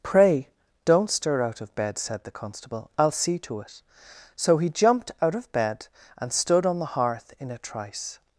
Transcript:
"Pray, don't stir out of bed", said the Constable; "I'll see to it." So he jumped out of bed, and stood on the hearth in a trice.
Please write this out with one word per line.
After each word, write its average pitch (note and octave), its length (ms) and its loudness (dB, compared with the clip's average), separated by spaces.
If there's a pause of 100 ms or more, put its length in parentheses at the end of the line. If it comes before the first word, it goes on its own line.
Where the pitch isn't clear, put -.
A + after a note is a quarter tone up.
"Pray, F#3+ 460 4 (360)
don't F#3 260 4
stir C#3+ 300 -2
out A#2 200 -4
of G#2+ 140 -16
bed", G#2 240 -4
said - 260 -8
the - 80 -14
Constable; - 680 -12
"I'll D3+ 140 4
see F3 280 -4
to G#2+ 200 -10
it." - 220 -18 (540)
So E3 220 2
he E3+ 120 0
jumped A#3 500 2
out E3 160 0
of A#3+ 160 -10
bed, G#2+ 360 -2 (300)
and B2 140 -8
stood F3+ 340 2
on F3 140 0
the D#3+ 60 -4
hearth A#2+ 540 -2
in B2+ 120 -10
a A#2+ 60 -12
trice. - 640 -12 (180)